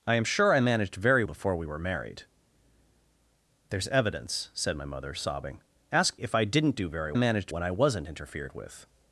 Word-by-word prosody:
I 115 - +4
am 115 - +3
sure 205 - +5
I - - +6
managed 115 -6 +2
very 120 +5 +5
before 100 -2 -3
we 85 -2 -6
were 75 0 -8
married. 90 +2 -6 1.5
There's 100 +3 -3
evidence,' 135 -1 0
said - - -1
my 70 -1 -9
mother, 70 0 -9
sobbing; - - -6 0.3
'ask - - +4
If - - -8
I 110 -1 +5
didn't 150 +5 +3
do 95 -5 -4
very 80 -1 -5
managed 110 -6 +2
when 85 +2 -5
I 90 - -2
wasn't 90 - +1
interfered - - -10
with! - - -14
100 Hz, 185 wpm, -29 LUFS, 85-120 Hz, 1.5 s, I